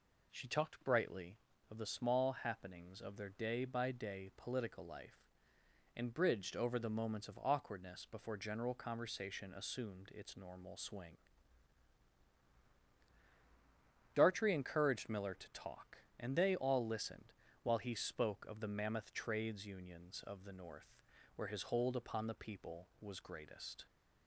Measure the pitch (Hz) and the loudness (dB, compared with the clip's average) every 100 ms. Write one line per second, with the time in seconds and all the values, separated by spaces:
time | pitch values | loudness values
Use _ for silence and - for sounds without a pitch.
0 | _ _ _ - 123 151 156 - - 120 | _ _ _ -12 0 0 0 -2 4 6
1 | - 92 87 110 _ _ _ 113 107 - | 6 -4 -6 -10 _ _ _ -6 -4 0
2 | 120 127 131 127 123 110 98 90 87 98 | 4 6 4 2 -2 -4 -8 -12 -12 -10
3 | 98 101 101 101 110 120 131 127 127 123 | -8 -6 -8 -2 0 0 0 0 0 0
4 | 104 95 95 - - 127 117 - 85 71 | -4 -4 -8 -10 -2 0 0 -4 -8 -10
5 | - - _ _ _ _ _ - _ - | -12 -18 _ _ _ _ _ -20 _ -6
6 | 120 120 180 110 92 92 120 120 110 110 | -4 4 4 4 0 0 2 2 2 2
7 | 113 107 107 107 113 143 - 98 92 90 | 0 -2 -4 -2 2 2 2 -8 -8 -10
8 | - 110 - 104 107 107 120 120 123 117 | -10 -8 -6 -4 -2 -2 -2 -2 -4 -4
9 | 113 - 98 - 98 95 - - 113 92 | -4 -4 -4 -4 -8 -8 -6 -4 -4 -6
10 | 98 104 101 - 92 92 92 92 - 101 | -12 -12 -10 -10 -10 -10 -10 -8 -8 -8
11 | 85 - _ - - - - _ _ _ | -8 -14 _ -20 -20 -20 -20 _ _ _
12 | _ _ - _ _ - - - _ _ | _ _ -20 _ _ -20 -20 -20 _ _
13 | - - - - - - - - - - | -20 -20 -20 -20 -20 -20 -20 -20 -20 -20
14 | - - 165 - 214 165 131 156 147 120 | -2 8 8 8 4 4 4 6 6 4
15 | - 110 101 92 - - - - - - | 2 0 0 -4 -10 -8 -8 -8 -14 -20
16 | - - 120 139 190 190 135 131 113 110 | -20 -8 0 4 4 4 4 4 4 0
17 | - - - - - - 120 113 117 113 | -2 -8 -16 -20 -20 -4 2 2 2 -2
18 | - - 113 101 - 107 107 104 107 113 | -2 2 2 2 -6 -4 -2 0 2 0
19 | - - - 110 110 104 101 95 90 85 | -2 -4 0 0 0 -4 -6 -8 -8 -10
20 | 87 - - 101 98 92 87 76 - - | -10 -10 -8 -8 -8 -8 -8 -10 -14 -20
21 | _ - - - 101 104 - 120 123 123 | _ -20 -16 -6 -2 -2 2 2 4 0
22 | - 110 110 110 - 98 - 85 90 _ | -2 -2 0 -4 -6 -6 -8 -10 -12 _
23 | 104 95 - 82 78 - - - - _ | -8 -8 -8 -10 -10 -10 -10 -10 -16 _
24 | _ _ | _ _